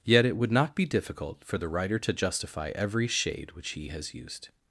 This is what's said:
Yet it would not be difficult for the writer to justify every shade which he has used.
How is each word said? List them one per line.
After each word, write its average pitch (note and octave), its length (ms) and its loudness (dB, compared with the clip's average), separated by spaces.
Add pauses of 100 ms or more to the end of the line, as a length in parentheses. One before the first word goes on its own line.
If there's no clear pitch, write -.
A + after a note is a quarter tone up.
Yet A#2 220 8
it B2 100 2
would A#2 160 0
not C#3 240 4
be F#3+ 100 2
difficult - 580 -4
for - 140 -4
the E2 100 -2
writer F#2+ 320 0
to A2 140 0
justify - 640 -2
every G#2+ 320 0
shade - 460 -2
which - 180 -10
he D2+ 180 -8
has D2+ 240 -8
used. - 360 -14 (200)